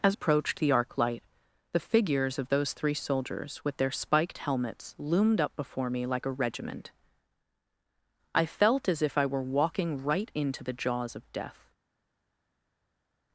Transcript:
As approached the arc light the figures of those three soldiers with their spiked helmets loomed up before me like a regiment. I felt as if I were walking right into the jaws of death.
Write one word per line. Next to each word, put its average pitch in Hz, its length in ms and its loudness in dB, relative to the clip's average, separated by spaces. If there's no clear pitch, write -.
As 196 140 4
approached - 480 0
the 147 120 2
arc 123 280 2
light 120 240 0
the 175 60 2
figures 139 580 2
of 131 120 -4
those 143 240 2
three 147 220 -2
soldiers 135 680 -4
with 143 140 -2
their 131 140 0
spiked - 480 0
helmets 127 600 -4
loomed 185 420 2
up 147 140 -2
before 135 340 -4
me 123 160 -2
like 127 200 -2
a 135 60 -2
regiment. - 600 -4
I 165 100 2
felt 220 440 2
as 160 120 0
if 147 160 0
I 143 80 4
were 135 160 0
walking 143 600 0
right 160 320 -2
into 143 280 -2
the 127 100 -4
jaws 123 420 -4
of - 180 -14
death. - 340 -8